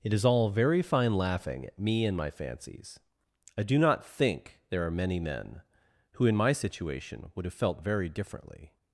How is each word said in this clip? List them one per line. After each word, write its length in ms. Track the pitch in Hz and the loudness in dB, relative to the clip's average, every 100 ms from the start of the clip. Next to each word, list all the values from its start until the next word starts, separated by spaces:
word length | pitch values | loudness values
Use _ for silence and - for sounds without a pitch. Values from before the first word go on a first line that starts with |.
It 100 | 110 | 0
is 120 | 104 | 2
all 240 | 123 123 110 | 4 4 4
very 320 | 101 131 175 | 2 2 2
fine 320 | 175 139 120 | 2 2 2
laughing 520 | 98 92 90 - 65 | 2 2 -2 -4 -8
at 120 | 62 - | -10 -4
me 280 | 104 113 | -2 2
and 120 | 110 90 | 0 0
my 140 | 76 | -4
fancies. 680 | - 69 62 - - - - _ _ _ _ - - | -6 -10 -10 -14 -16 -18 -20 _ _ _ _ -12 -6
I 60 | |
do 140 | 101 139 | 0 4
not 280 | 160 - - | 4 2 -4
think 560 | - 135 82 - _ _ | 0 0 0 -10 _ _
there 160 | 92 85 | -2 0
are 60 | |
many 280 | 85 92 90 | 0 0 -2
men 420 | 82 64 50 62 - _ _ _ _ | -2 -6 -10 -16 -20 _ _ _ _
who 120 | - 120 | 0 2
in 120 | 107 | 4
my 160 | 113 | 2
situation 800 | 143 101 - 82 67 - - - - | 0 -4 -4 -6 -6 -10 -14 -12 -8
would 100 | 90 | -8
have 80 | |
felt 300 | - 104 73 | -2 -2 0
very 260 | 87 104 87 | -2 -2 -2
differently. 640 | 87 98 - - - - _ _ | -6 -8 -10 -16 -20 -20 _ _